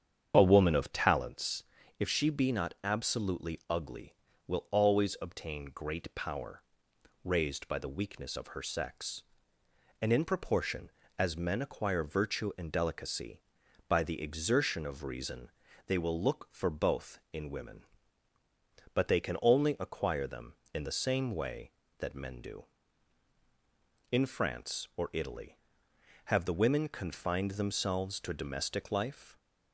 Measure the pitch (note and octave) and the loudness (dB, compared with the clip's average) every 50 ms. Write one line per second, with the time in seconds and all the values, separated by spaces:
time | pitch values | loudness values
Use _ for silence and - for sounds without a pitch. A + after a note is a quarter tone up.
0 | _ _ _ _ _ _ - - G2+ F2+ G2 G2+ F#2+ F2 D#2 C#2+ C2+ - - - | _ _ _ _ _ _ 8 8 10 12 10 10 10 8 4 4 2 0 -4 2
1 | - F#2+ E2+ C2+ B1 A#1+ A#1+ - - - - - - _ _ - - - _ _ | 4 4 4 4 2 -4 -8 -8 -8 -6 -6 -8 -10 _ _ -20 -20 -20 _ _
2 | - - - - C#3+ D#3 D3 C#3 C3 C3 B2 G2+ E2+ E2 - _ - G2+ G#2 A2 | -2 -2 0 0 0 0 2 2 0 2 2 0 -2 -2 -4 _ -2 -2 -2 0
3 | A2 - - A#2 G#2+ F#2+ F2+ - - E2 D#2+ - _ - E2 F2 D#2 - A#1+ A#1 | 0 -2 -2 0 0 0 0 0 -2 -4 -6 -6 _ -2 -2 -2 -2 -4 -10 -12
4 | - - _ _ _ _ _ _ _ - F2+ E2+ - _ - G#2 G#2 G#2 G2+ G#2 | -12 -14 _ _ _ _ _ _ _ -4 -4 -4 -2 _ 4 6 6 6 6 6
5 | G#2 F#2+ - - G2 E2+ - - - D#2+ D2+ D2 C#2+ C#2 - - D#2 D2+ D#2+ E2 | 2 0 -2 -6 -8 -10 -10 -10 -8 -8 -8 -8 -8 -10 -10 -8 -6 -6 -6 -6
6 | - - _ - - - D2 C#2 B1+ G#1 - - _ _ _ _ _ _ _ _ | -8 -10 _ -8 -6 -6 -6 -6 -8 -10 -12 -18 _ _ _ _ _ _ _ _
7 | _ - _ _ _ F#2 F2+ E2+ D#2+ C#2+ C#2 - - _ C#2+ C#2 - C2+ C2+ F2 | _ -20 _ _ _ 0 2 2 2 0 -4 -8 -6 _ -6 -4 -4 -6 -4 -4
8 | G#2 - - - C2+ B1+ - C2 - - - C#2 C2+ - - - C#2 B1+ - _ | -6 -6 -6 -12 -10 -8 -8 -8 -8 -8 -10 -10 -8 -6 -4 -4 -4 -4 -6 _
9 | - - - - _ _ _ _ _ _ _ _ _ _ _ _ _ _ _ _ | -12 -10 -10 -12 _ _ _ _ _ _ _ _ _ _ _ _ _ _ _ _
10 | A2 A2 A#2 C3 E3 - - F3+ - - - F#2 E2 - - - - - _ _ | 2 4 4 4 4 0 -2 -4 0 0 0 2 2 0 -6 -6 -10 -14 _ _
11 | _ _ _ - F#2+ F2 D#2+ E2 E2+ F2 F#2+ A2+ C#3 - - - G#2+ G2+ F#2+ E2+ | _ _ _ 0 0 0 0 -2 -2 0 0 -2 -4 -8 -6 -4 -2 0 0 0
12 | D#2 D2+ - F#2+ G#2+ A2 - - A2 G2+ - - F2 D#2+ - F2 E2+ E2 - - | -2 0 2 0 2 2 -2 -4 -4 -4 -4 -6 -8 -4 0 0 0 0 -2 -4
13 | - - - - C2+ A1 G#1+ - _ _ _ _ _ _ _ - _ _ F2 E2 | -10 -8 -8 -8 -8 -10 -12 -18 _ _ _ _ _ _ _ -20 _ _ 2 2
14 | E2 E2 E2 - D#2 D2+ D2+ D#2+ D#2+ F#2 A#2 C#3 C#3+ - - E2+ D#2 D2 C#2 C#2 | 2 0 -4 -4 -4 -6 -6 -6 0 2 2 2 2 0 -2 -4 -6 -6 -6 -6
15 | C#2+ C2+ B1+ B1+ C2 - C2 B1 B1+ - _ _ _ _ - - _ - F#2+ F2+ | -8 -6 -6 -6 -6 -8 -8 -10 -12 -18 _ _ _ _ -20 -20 _ -2 0 0
16 | E2 E2+ E2 E2 F#2 B2+ D3+ _ - _ _ - - F2+ D#2 D#2 G2+ F2+ D2 - | 2 0 0 2 0 0 0 _ -12 _ _ -2 -2 -2 0 2 2 2 2 0
17 | - - - - _ _ - D#2 D2+ C#2+ C#2 C2+ A#1+ A1+ G#1+ A1 - _ _ _ | -4 -12 -20 -20 _ _ -10 -8 -8 -6 -8 -8 -10 -10 -16 -20 -20 _ _ _
18 | _ _ _ _ _ _ _ _ _ _ _ _ _ _ _ - _ - _ F#2 | _ _ _ _ _ _ _ _ _ _ _ _ _ _ _ -20 _ -4 _ 0
19 | F2+ - F#2+ F2 - - F2 - - A#2+ B2 C#3 D3 D3+ C#3+ - F#2+ - - - | 2 4 2 2 2 -2 -4 4 6 6 8 8 6 2 0 -2 -6 -8 -4 -2
20 | - F2+ D#2+ C#2+ C#2 C2 B1 A#1+ A#1 A1+ - _ _ _ - D#2 D2 C2+ - - | 0 0 0 0 -2 -4 -6 -10 -12 -16 -18 _ _ _ -6 -6 -4 -4 -4 -4
21 | - C3 C3 C3+ C3+ B2 G#2 D#2+ C#2+ B1+ A#1 A#1+ A1+ - _ _ _ _ _ _ | -2 -2 0 0 -2 -2 -2 -4 -4 -4 -6 -8 -12 -16 _ _ _ _ _ _
22 | - C#2 - C#2 C2+ C2 B1+ A#1+ A1+ G#1+ G#1 G1+ - _ _ _ _ _ _ _ | -8 -8 -6 -8 -10 -8 -10 -10 -12 -12 -14 -14 -16 _ _ _ _ _ _ _
23 | _ _ _ _ _ _ _ _ _ _ _ _ _ _ _ _ _ _ _ _ | _ _ _ _ _ _ _ _ _ _ _ _ _ _ _ _ _ _ _ _
24 | _ _ - B2 C3+ C3 - - A2+ D2 A#1+ A#1+ - - - - - - _ - | _ _ 2 2 2 0 -2 -4 -2 -2 -2 -6 -10 -10 -10 -10 -10 -10 _ -6
25 | E2+ - - D#2+ D2+ C2+ A#1 A1+ A1 - - _ _ _ _ _ _ _ _ _ | -6 -2 -2 -4 -4 -4 -6 -10 -12 -14 -18 _ _ _ _ _ _ _ _ _
26 | _ _ - - _ - A2+ F#2+ E2+ - E2+ E2+ G#2+ B2 C#3+ D3 D#3 D3 - - | _ _ -20 -20 _ 0 0 0 2 0 2 4 4 4 4 2 -2 -4 -6 -6
27 | G#2 E2+ - - - F2 F2 F#2 G2 G2 G2 G#2 G2+ G2+ G2 - - G2+ F#2 F#2 | -6 -6 -6 -4 -2 0 0 0 0 -2 -2 -2 -2 -2 -2 -2 -2 0 0 -2
28 | F#2+ G2 G2 - - - E2+ D2+ D#2 C#2 C2 C2+ - - - G2+ - - G#2 G2 | -2 -4 -6 -8 -6 -6 -6 -6 -6 -6 -4 -6 -6 -4 -4 -6 -4 -2 -2 -2
29 | G#2+ C3+ - - - - - _ _ _ _ _ _ _ | -2 -2 -8 -14 -20 -20 -20 _ _ _ _ _ _ _